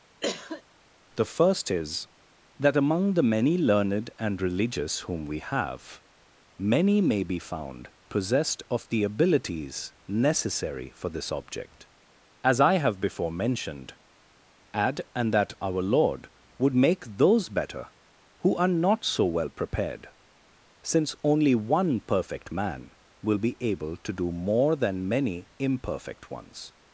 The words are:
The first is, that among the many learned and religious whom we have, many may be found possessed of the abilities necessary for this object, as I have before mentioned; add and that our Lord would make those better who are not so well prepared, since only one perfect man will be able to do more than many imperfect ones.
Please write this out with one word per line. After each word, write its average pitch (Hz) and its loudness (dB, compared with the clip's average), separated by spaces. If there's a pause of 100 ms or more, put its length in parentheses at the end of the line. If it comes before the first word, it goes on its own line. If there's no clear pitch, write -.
(1160)
The 113 2
first - 0
is, 80 -4 (500)
that 139 4
among 165 2
the 170 4
many 120 4
learned 104 2
and 101 -2
religious 92 -2
whom 80 -6
we 76 -4
have, 76 -6 (580)
many 175 2
may 113 2
be 87 -2
found 69 -10 (180)
possessed 107 -2
of 120 -4
the 110 0
abilities 104 -2 (120)
necessary 95 -2
for - -6
this 78 -6
object, - -10 (580)
as 127 4
I 156 6
have 127 0
before 90 -2
mentioned; 85 -4 (800)
add 113 2 (120)
and 113 0
that 104 2
our 92 -2
Lord 95 0 (300)
would 135 2
make 139 4
those 160 4
better 76 -4 (500)
who 202 2
are 180 2
not 180 2
so - 0
well 82 0
prepared, - -4 (720)
since - 0
only 147 4
one 127 0
perfect - -2
man 82 -4 (300)
will 104 2
be 113 -2
able 85 -4
to - -8
do 90 -2
more 110 2
than 95 -2
many 107 -2 (100)
imperfect - -4
ones. - -14 (200)